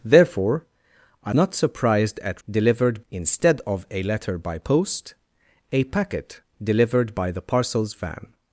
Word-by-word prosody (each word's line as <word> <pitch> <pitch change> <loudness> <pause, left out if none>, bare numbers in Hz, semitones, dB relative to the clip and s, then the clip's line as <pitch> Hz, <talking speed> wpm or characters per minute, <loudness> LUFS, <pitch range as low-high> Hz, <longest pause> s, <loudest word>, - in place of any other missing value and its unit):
Therefore 110 - +6 0.6
I - - -3
not 185 +7 +3
surprised 110 -8 +1
at 100 -3 -7
delivered, 115 +1 +2
instead 100 - +2
of 100 -2 -4
a 95 -2 -4
letter 105 -3 -3
by 85 -1 -7
post, 145 - -1 0.6
a 135 0 +3
packet 200 +7 -5 0.2
delivered 115 +1 +2
by 90 -2 -2
the 95 +1 -8
parcels 120 -4 -1
van. 105 - -10
110 Hz, 135 wpm, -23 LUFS, 100-125 Hz, 0.6 s, Therefore